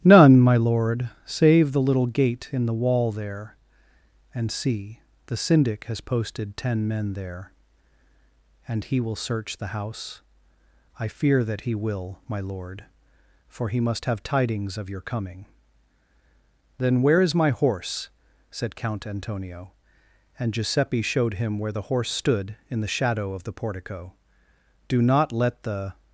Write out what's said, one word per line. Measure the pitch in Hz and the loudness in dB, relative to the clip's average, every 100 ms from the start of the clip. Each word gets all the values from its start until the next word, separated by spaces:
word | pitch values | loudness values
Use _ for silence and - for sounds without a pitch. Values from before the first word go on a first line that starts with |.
"None, | 175 196 143 131 | 12 12 12 10
my | 123 120 | 8 6
lord, | 117 117 113 117 123 - | 4 0 0 -2 -6 -10
save | - - 160 165 147 | -14 4 6 6 4
the | 139 | 2
little | 131 131 123 | 2 2 0
gate | 117 131 120 - | 2 0 0 -6
in | 131 | -4
the | 117 | -2
wall | 113 123 123 117 | 0 0 0 0
there; | 107 104 101 107 _ _ _ _ _ _ _ _ | -4 -8 -10 -14 _ _ _ _ _ _ _ _
and | 123 113 | -6 -6
see, | - 139 110 101 113 _ _ - | -4 -4 -4 -8 -18 _ _ -10
the | 113 | -8
Syndic | - 160 127 107 | 2 2 2 -2
has | - 113 | -8 -10
posted | - 120 107 - 104 - | -4 -4 -4 -8 -10 -6
ten | 127 113 107 | -4 -2 -2
men | 110 104 | -2 -4
there." | 98 92 87 92 _ _ _ _ _ _ _ _ _ _ _ - | -6 -10 -12 -16 _ _ _ _ _ _ _ _ _ _ _ -6
"And | 113 | -6
he | - 131 | -2 -2
will | 113 | -2
search | 107 - 113 107 - | -6 -6 -6 -6 -10
the | 98 107 | -8 -8
house?" | 104 - - - _ _ _ _ _ _ _ - | -8 -10 -16 -18 _ _ _ _ _ _ _ -8
"I | 110 | -8
fear | - 143 135 | -2 2 2
that | 110 104 | 0 -4
he | 120 | -4
will, | 107 110 101 92 95 - | -4 -4 -4 -8 -14 -8
my | 104 | -8
lord. | 98 95 90 95 - _ _ _ _ _ _ | -6 -10 -12 -14 -18 _ _ _ _ _ _
For | - 117 | -8 -4
he | 120 | -2
must | 117 113 | -2 -2
have | - 113 | -4 -6
tidings | - 143 123 107 98 | -4 -2 -2 -4 -6
of | 95 95 | -8 -10
your | 95 | -12
coming." | - 120 95 92 - _ _ _ _ _ _ _ _ _ _ _ _ - | -8 -8 -8 -12 -20 _ _ _ _ _ _ _ _ _ _ _ _ -4
"Then | 127 127 | 0 2
where | 135 165 | 4 4
is | 185 165 | 2 2
my | 156 | 0
horse?" | 123 139 95 - - - _ _ _ _ | 2 0 0 -8 -12 -12 _ _ _ _
said | - 113 - | -8 -8 -6
Count | 117 107 110 | -8 -6 -8
Antonio; | 101 98 98 92 87 90 _ _ _ _ _ _ - | -8 -8 -8 -10 -14 -18 _ _ _ _ _ _ -6
and | 120 | -4
Giuseppe | 107 107 - 135 120 | -4 -2 -2 0 -2
showed | 110 139 117 | -2 -2 -2
him | 95 117 104 | -2 -4 -4
where | 107 | -4
the | 104 - | -6 -4
horse | 127 117 | -4 -4
stood | - - 107 95 104 _ | -4 0 -2 -4 -14 _
in | 117 | -6
the | 107 | -4
shadow | - 127 110 98 | -2 -2 -2 -6
of | 95 | -8
the | - | -12
portico. | - 113 95 - 95 90 _ _ _ _ _ _ _ _ | -10 -8 -8 -12 -14 -14 _ _ _ _ _ _ _ _
"Do | 127 | 0
not | 120 139 156 | 2 2 0
let | 117 123 - | 0 -2 -2
the | - 101 98 - _ | -8 -8 -8 -12 _